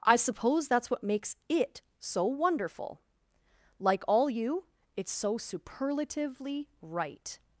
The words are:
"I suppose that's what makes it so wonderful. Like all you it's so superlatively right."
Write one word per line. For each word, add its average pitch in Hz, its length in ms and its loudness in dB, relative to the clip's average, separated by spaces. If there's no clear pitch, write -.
"I 226 120 8
suppose 262 520 2
that's 240 220 2
what - 140 -2
makes 208 320 -2
it 302 340 0
so - 260 0
wonderful. 269 760 -2
Like 190 280 2
all 240 220 6
you 247 340 -2
it's 190 140 -6
so 214 260 -2
superlatively 285 1300 -4
right." 160 580 -6